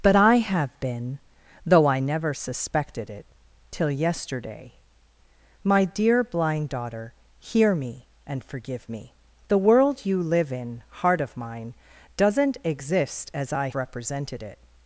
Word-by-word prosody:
"But 200 -1 +7
I 215 +4 +8
have 185 - -1
been; 125 +1 -6 0.5
though 170 -3 +7
I 135 -2 +3
never 150 +3 -1
suspected 130 -2 -4
it, 105 -1 -13 0.4
'till 155 -3 -1
yesterday. 140 -4 -4 0.9
My 195 -1 +5
dear 225 +6 +3
Blind 155 -8 -2
Daughter, 120 -3 -8 0.3
hear 220 -3 +3
me 125 -4 -8 0.2
and 135 -3 -7
forgive 125 -3 -10
me! 110 - -12 0.3
The 200 - +4
world 255 +6 +5
you 190 -2 0
live 170 -3 +1
in, 120 -2 -8
heart 180 -2 +1
of 140 - -7
mine, 115 0 -10 0.4
doesn't 255 +7 +3
exist 155 0 -2
as 140 -4 -5
I 140 -1 -1
represented 130 -1 -6
it. 100 - -14
145 Hz, 135 wpm, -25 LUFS, 125-190 Hz, 0.9 s, I